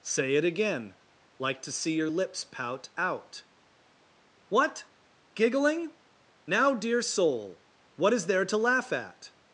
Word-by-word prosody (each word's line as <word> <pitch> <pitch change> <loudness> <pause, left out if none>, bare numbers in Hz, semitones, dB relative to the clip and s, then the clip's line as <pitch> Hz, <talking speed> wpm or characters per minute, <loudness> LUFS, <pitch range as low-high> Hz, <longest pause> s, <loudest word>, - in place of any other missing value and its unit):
Say 140 -2 0
it 150 - +4
again; 175 - -1 0.4
like 130 0 -3
to - - -9
see 160 - -1
your 155 0 0
lips 185 +4 -3
pout - - -8
out. - - -4 1.0
What! - - +2 0.5
giggling? 290 +8 +2 0.5
Now, 275 0 +4
dear 235 +1 0
soul, 150 - 0 0.3
what 195 - +4
is 245 - 0
there 195 -1 +2
to 210 - -1
laugh 250 +3 +2
at? - - -7
205 Hz, 130 wpm, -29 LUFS, 155-245 Hz, 1.0 s, it